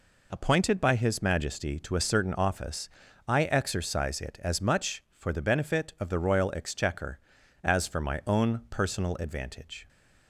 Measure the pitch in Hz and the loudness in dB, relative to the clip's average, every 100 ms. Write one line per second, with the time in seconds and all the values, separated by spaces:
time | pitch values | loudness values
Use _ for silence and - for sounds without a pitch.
0 | _ _ _ - - 151 190 196 135 123 | _ _ _ -4 4 4 4 2 4 4
1 | 117 110 98 87 73 - 76 73 - 90 | 2 2 2 2 0 -4 -4 -4 -2 -2
2 | - 110 95 - 95 - - - - - | 2 2 2 0 0 -2 -8 -8 -12 -16
3 | - - - 127 156 139 - - - - | -20 -14 0 0 4 0 0 -4 -2 -2
4 | 69 - - - 87 85 98 180 - - | -2 -4 -10 -4 -2 0 2 0 -2 -8
5 | _ _ - - 92 131 151 160 156 - | _ _ -4 -2 0 0 0 -2 -2 -8
6 | 92 90 90 95 95 80 - - 98 - | -2 0 4 4 2 -2 -8 -2 -2 -2
7 | 69 - _ _ _ _ 85 92 - 82 | -10 -10 _ _ _ _ 2 2 2 -2
8 | 71 71 - 104 113 117 - - 95 - | -2 -2 0 2 2 0 -6 -2 -2 0
9 | 90 - 80 73 67 - - - - _ | -2 -2 -4 -6 -8 -10 -16 -18 -18 _
10 | _ _ | _ _